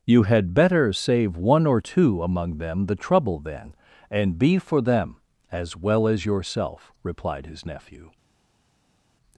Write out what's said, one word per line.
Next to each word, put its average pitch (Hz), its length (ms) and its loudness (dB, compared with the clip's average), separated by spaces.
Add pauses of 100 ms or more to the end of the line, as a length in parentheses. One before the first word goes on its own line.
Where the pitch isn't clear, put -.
'You 117 200 6
had 98 300 2
better 151 400 4
save 113 440 0
one 131 280 2
or 131 140 2
two 107 460 2
among 85 360 -4
them 85 280 -4
the 101 80 -2
trouble 117 440 -2
then 78 360 -12 (340)
and 98 300 -2
be 165 180 4
for 156 240 -2
them 117 360 -2 (340)
as 87 240 -8
well 107 320 0
as 110 180 0
YOURself,' 101 680 -4 (100)
replied 78 440 -8
his 78 180 -18
nephew. 82 460 -16 (1300)